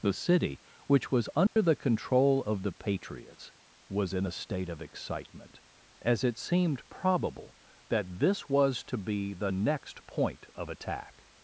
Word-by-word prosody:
The 100 -2 +2
city, 175 - +2 0.3
which 140 -1 +4
was 120 -4 +2
under 215 +3 +5
the 165 -6 +5
control 135 +2 +3
of 105 -3 -2
the 100 - -1
patriots, 100 +2 -7 0.4
was 100 -1 -1
in 95 0 0
a 95 - -1
state 90 0 -4
of 85 -3 -7
excitement, - - -9 0.4
as 120 -2 +2
it 120 -3 +1
seemed 165 +1 +1
probable 185 -2 -1 0.3
that 90 -5 -1
this 200 -4 +2
was 140 -2 +3
to 125 - -4
be 100 0 -3
the 100 +1 -2
next 110 +11 -2
point - - -2
of - - -7
attack. - - -8
115 Hz, 155 wpm, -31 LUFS, 100-140 Hz, 0.4 s, under